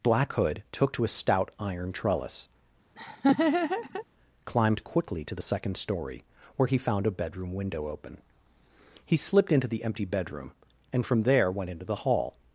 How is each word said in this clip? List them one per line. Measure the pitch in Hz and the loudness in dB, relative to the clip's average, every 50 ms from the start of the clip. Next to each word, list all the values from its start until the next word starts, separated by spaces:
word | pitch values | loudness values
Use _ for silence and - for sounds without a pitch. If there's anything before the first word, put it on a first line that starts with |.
| - | 4
Black | 123 110 120 143 - - | 2 2 2 0 0 0
Hood | - 95 78 76 - - _ | 0 0 0 0 -4 -10 _
took | - - 139 135 - | -2 0 0 0 0
to | - 117 | -2 2
a | |
stout | 107 - - - - 101 95 95 - - - | 2 2 2 4 4 2 2 2 -2 -6 -8
iron | 104 101 90 87 90 95 | -6 -6 -4 -4 -6 -6
trellis, | 92 - - 107 92 71 64 - - - - _ _ _ _ _ _ _ _ _ _ - - - - - - 277 - - 330 311 277 349 339 285 359 453 453 - - 403 453 _ _ _ _ _ _ _ _ | -6 -2 0 0 0 0 -2 -4 -6 -6 -8 _ _ _ _ _ _ _ _ _ _ -18 -16 -16 -16 0 4 4 4 6 4 2 4 2 0 0 -2 -4 -6 -8 -10 -12 -12 _ _ _ _ _ _ _ _
climbed | - - 120 110 110 110 - - | -2 0 2 4 4 2 0 -4
quickly | - - 170 - - 95 82 73 | -2 -2 -2 -2 -2 -8 -6 -6
to | - - | -6 -2
the | 90 | 0
second | - - 104 95 - 98 92 | 0 0 0 -2 -2 -2 0
story | - - - 101 87 73 67 64 60 _ _ _ _ - - _ | 0 2 0 -2 -4 -4 -8 -10 -12 _ _ _ _ -20 -14 _
where | - 131 | 0 0
he | 123 135 | 2 2
found | 123 - 123 107 98 95 | 0 0 0 0 0 0
a | 110 92 | -2 -2
bedroom | - 87 82 82 92 92 90 92 | -2 -6 -6 -6 -8 -8 -6 -4
window | 98 98 95 90 78 76 | -4 -4 -4 -4 -4 -6
open. | 76 76 - - 64 - - _ _ _ _ _ _ _ _ _ _ _ _ - - - - _ | -6 -8 -10 -12 -16 -18 -18 _ _ _ _ _ _ _ _ _ _ _ _ -20 -20 -20 -20 _
He | - 165 | 0 2
slipped | 147 - - - 196 196 - | 4 4 6 6 4 6 6
into | 156 139 127 | 2 2 2
the | 113 113 110 - | 0 -4 -2 -2
empty | 110 104 - 101 | -4 -2 -2 -4
bedroom | 90 101 98 90 - 73 71 67 - - _ _ _ _ _ _ _ | -2 -2 -4 -2 -4 -8 -10 -12 -14 -16 _ _ _ _ _ _ _
and | - 123 120 | -2 -2 0
from | - 127 113 104 | 2 2 2 4
there | 120 139 131 98 92 | 4 4 4 4 2
went | 95 101 92 87 | 0 -2 -6 -6
into | 90 80 90 | -8 -10 -6
the | 98 107 - - | -6 -6 -4 0
hall. | 135 123 87 60 62 _ _ _ _ | 0 0 0 0 -4 _ _ _ _